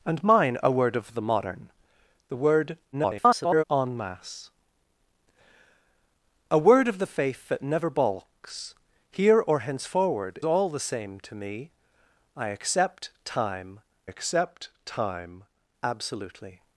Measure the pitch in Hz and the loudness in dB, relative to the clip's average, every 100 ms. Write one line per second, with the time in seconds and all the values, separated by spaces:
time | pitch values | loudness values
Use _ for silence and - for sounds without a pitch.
0 | - 160 202 220 143 123 135 131 123 113 | -4 -2 6 6 6 2 2 4 2 0
1 | - 117 107 110 95 90 - _ _ _ | -4 -6 0 0 0 -10 -14 _ _ _
2 | _ _ _ 127 147 156 156 165 _ 135 | _ _ _ 0 2 2 0 -10 _ -2
3 | 123 104 240 - 170 160 156 139 127 120 | -2 4 4 4 2 2 2 0 0 -4
4 | 98 92 - - - _ _ _ _ _ | -6 -8 -14 -16 -18 _ _ _ _ _
5 | _ _ _ _ _ _ _ _ _ _ | _ _ _ _ _ _ _ _ _ _
6 | _ _ _ _ _ 156 160 262 247 190 | _ _ _ _ _ 4 8 8 6 -2
7 | 190 - 139 123 - 131 135 160 165 - | -4 -2 -2 -4 -6 -6 -2 -2 0 2
8 | 120 95 _ _ - - - - _ _ | 0 0 _ _ -18 -14 -14 -18 _ _
9 | _ - 202 220 - 147 117 135 - 185 | _ 0 4 4 4 0 -2 -8 -4 0
10 | 190 117 95 - 160 170 196 143 - 123 | 0 -2 -6 -6 -2 0 0 -4 -6 -6
11 | 101 98 - 107 101 104 151 _ _ _ | -8 -12 -14 -12 -10 -10 -14 _ _ _
12 | _ _ _ - 110 101 - - 185 - | _ _ _ -8 -8 -6 -2 0 0 -2
13 | - _ - - 107 92 92 98 _ _ | -18 _ -6 -4 -4 -6 -12 -20 _ _
14 | - - - 170 175 _ - _ - - | -18 -12 -2 -2 -2 _ -20 _ -10 -4
15 | 104 90 87 90 98 _ _ _ 123 113 | -4 -4 -12 -18 -20 _ _ _ -6 -6
16 | - 113 95 - 98 92 _ | -8 -10 -12 -14 -20 -20 _